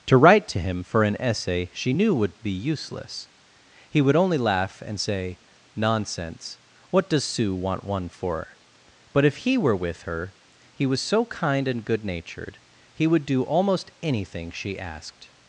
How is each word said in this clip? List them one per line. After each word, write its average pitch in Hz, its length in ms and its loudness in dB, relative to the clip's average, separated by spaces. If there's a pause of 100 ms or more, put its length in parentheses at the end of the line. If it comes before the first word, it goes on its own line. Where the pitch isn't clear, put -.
To 131 100 8
write 180 320 8
to - 100 -4
him 90 240 -2
for 110 200 2
an 104 160 2
essay 90 540 -2
she - 200 -4
knew 196 220 2
would 104 280 -2
be 107 80 -2
useless; - 760 -8 (640)
he 151 120 4
would 139 140 6
only 180 220 4
laugh, 98 480 0
and 104 140 -8
say, 92 380 -4 (360)
"Nonsense! 107 840 -4 (320)
what 185 180 2
does 147 160 0
Sue 104 300 -2
want 92 300 -4
one 95 240 -4
for?" 85 480 -6 (560)
but 143 120 4
if 143 140 2
he 262 200 0
were 135 180 2
with 85 260 -4
her, 85 320 -8 (400)
he 143 120 -2
was 131 140 0
so 220 260 0
kind 139 400 -2
and 120 180 -4
good 110 200 -2
natured, 87 540 -8 (360)
he 156 120 0
would 160 200 2
do 135 160 2
almost 180 480 0 (120)
anything 98 480 -4
she 98 280 -8
asked. 80 520 -14 (180)